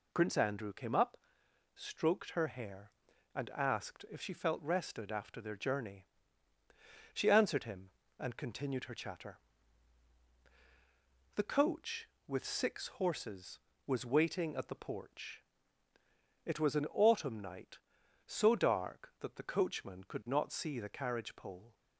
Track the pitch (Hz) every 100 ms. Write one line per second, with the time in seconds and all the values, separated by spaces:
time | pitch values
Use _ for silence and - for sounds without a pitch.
0 | _ - 180 156 107 104 104 - 117 139
1 | 247 - _ _ _ _ _ - - -
2 | 160 202 - - 156 127 107 98 101 _
3 | _ _ _ 135 120 - 139 107 - -
4 | - 160 - 180 170 160 147 180 - -
5 | 101 107 - - 107 104 135 139 110 98
6 | - _ _ _ _ _ _ _ - -
7 | - - 202 208 214 147 117 95 95 _
8 | _ - 131 - 120 - 139 131 120 120
9 | - 90 107 - _ _ _ _ _ _
10 | _ _ _ _ - - - _ _ _
11 | _ _ _ - 202 - 302 - - -
12 | - _ - 135 - - - - - -
13 | 185 156 117 98 - - _ _ - 127
14 | 123 139 160 - 160 131 - - - 104
15 | - - - - _ _ _ _ _ _
16 | _ _ _ _ - 160 151 151 139 -
17 | 220 214 139 110 98 92 - - _ _
18 | _ _ - - 214 233 139 98 92 -
19 | - _ 135 - - 139 - - - 92
20 | - 131 117 139 - - 160 135 104 -
21 | 127 120 110 - 110 90 113 _ _